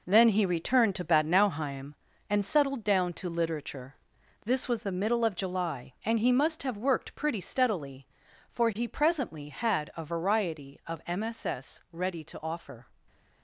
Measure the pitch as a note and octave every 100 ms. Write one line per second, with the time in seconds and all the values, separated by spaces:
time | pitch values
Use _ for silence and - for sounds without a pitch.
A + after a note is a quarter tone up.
0 | - G#3 A#3 G3 F#3+ E3+ - C4 A3 F#3
1 | E3+ D#3 D#3 F3+ G#3 D3+ D3 C3+ C#3 -
2 | _ _ _ G#3 G3+ D4+ C#4 C4 G#3 F#3+
3 | F3+ E3+ F3+ E3+ E3 D#3 - C#3 C3 _
4 | _ _ _ _ G#3 B3+ - A3+ G3+ F3+
5 | G#3 A#3+ A3+ F#3 F#3 F#3 F3 C3+ C3 _
6 | A3 A3+ A#3 B3 D#4 - C#4 G#3 B3 B3+
7 | - - D4+ A3 - - B3+ F#3 C#3 C3+
8 | - _ _ - _ - A3+ G3+ A#3+ -
9 | D4+ E4+ B3+ D#3 D3 - A#3 F3 D3+ -
10 | D3+ E3+ F3+ A3 F#3 D3+ C#3 - - E3
11 | - F3+ A3 A3+ F3 C3+ - - _ E3
12 | F#3 E3+ D#3 D#3+ D#3+ E3+ - A#2+ - _
13 | _ _ _ _